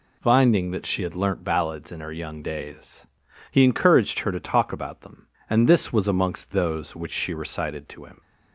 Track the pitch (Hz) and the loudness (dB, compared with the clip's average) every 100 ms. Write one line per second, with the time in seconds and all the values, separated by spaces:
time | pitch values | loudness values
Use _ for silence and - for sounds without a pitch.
0 | _ _ 123 127 131 104 90 90 - - | _ _ 4 6 6 4 0 -4 -4 -4
1 | 87 87 98 90 87 85 80 78 71 85 | -4 0 0 0 0 0 0 -4 -10 -10
2 | 78 80 80 78 78 78 73 71 - - | -8 -8 -8 -6 -6 -6 -8 -14 -20 -20
3 | _ _ _ - - 139 131 - - 151 | _ _ _ -20 -2 4 4 4 4 4
4 | 104 - 107 90 - 123 110 87 71 76 | 2 -4 -4 -4 -2 -2 0 -6 -10 -12
5 | - - _ _ _ 110 117 165 - 113 | -18 -20 _ _ _ 2 4 4 4 0
6 | 98 92 92 90 - 101 85 80 76 85 | 2 0 0 -2 -4 -2 0 -2 -8 -10
7 | 82 - - 80 76 - 78 73 73 - | -8 -6 -6 -6 -6 -4 -4 -6 -12 -16
8 | 71 - _ _ _ | -16 -20 _ _ _